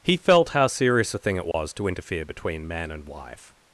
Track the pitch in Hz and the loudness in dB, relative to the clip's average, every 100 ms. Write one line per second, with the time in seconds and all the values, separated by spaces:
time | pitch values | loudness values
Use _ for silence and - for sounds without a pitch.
0 | - 180 - 175 165 143 131 - 127 123 | 2 2 6 6 6 2 2 4 2 4
1 | 107 104 110 95 87 82 78 - 101 90 | 0 -2 -2 -2 -2 -4 -4 -4 -4 -6
2 | - 85 78 82 110 80 80 82 80 78 | -6 -8 -8 -8 -6 -6 -8 -8 -8 -10
3 | 73 71 64 58 - _ _ | -12 -16 -16 -18 -20 _ _